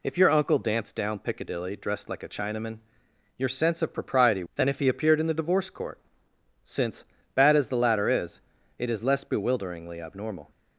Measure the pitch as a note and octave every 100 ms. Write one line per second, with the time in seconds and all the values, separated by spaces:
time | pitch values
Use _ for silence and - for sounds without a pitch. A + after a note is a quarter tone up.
0 | C3+ E3 F3+ D3+ D3 C#3+ G#2 A2 G#2+ -
1 | G#2 G#2+ - - F2 F2 F#2 G2+ G2+ G#2
2 | - F#2+ - - G#2 A2 A2+ A2 _ _
3 | _ _ _ _ C3 - D#3+ F3 D#3+ -
4 | - C3 A#2+ G2 F2 - C3+ C#3 C3+ B2+
5 | D#3 D#3 D#3+ D#3 D#3 F#3+ - - E2 -
6 | _ _ _ _ _ _ - - A#2 -
7 | - _ _ - C#3+ D3+ B2+ B2 A#2+ G#2+
8 | G#2+ B2 F2 - _ _ _ _ A#2+ A2
9 | A#2 C3+ - A#2 G#2 B2+ F#2+ F2 E2+ E2+
10 | E2 G2 A2 F#2 D2 _ _